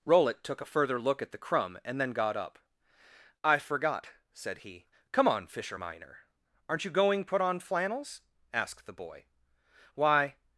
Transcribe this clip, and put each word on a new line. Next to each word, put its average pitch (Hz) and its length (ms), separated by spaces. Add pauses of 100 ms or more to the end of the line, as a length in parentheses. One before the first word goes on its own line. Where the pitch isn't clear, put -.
Rollitt 151 380
took - 180
a - 40
further 131 340
look 131 220
at - 100
the 107 60
crumb 95 480
and 131 160
then 127 100
got 110 240
up. 95 240 (840)
"I 151 160
forgot," 143 500 (240)
said - 260
he; 90 280 (240)
"come 269 160
on, 104 200
Fisher 101 300
minor." 85 460 (480)
"Aren't 156 160
you 185 60
going 196 340
put 190 160
on 180 200
flannels?" 202 640 (300)
asked - 340
the 98 60
boy. 82 320 (720)
"Why!" 147 420 (200)